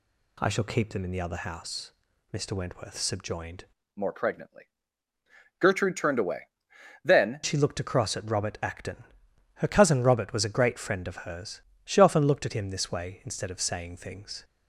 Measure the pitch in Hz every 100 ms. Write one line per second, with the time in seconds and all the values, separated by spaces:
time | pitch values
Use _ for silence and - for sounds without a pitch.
0 | _ _ _ - - 104 104 - 107 101
1 | 90 92 87 87 90 82 - - - _
2 | _ _ _ 104 - 98 90 - 101 -
3 | - 98 - 87 82 92 - _ _ -
4 | 98 - 113 87 76 - - _ _ _
5 | _ _ _ - _ _ 180 190 196 180
6 | 151 127 90 67 - _ _ - - -
7 | - 170 104 143 - 147 143 - - 131
8 | 104 - 110 107 104 - 107 - - 92
9 | - - _ _ _ - 156 - 196 135
10 | 127 120 101 110 104 117 123 - - 95
11 | 90 - - 85 - - _ _ - -
12 | 185 160 143 139 123 117 98 95 - 87
13 | 90 95 117 - 92 90 - 90 85 85
14 | 98 95 104 - - _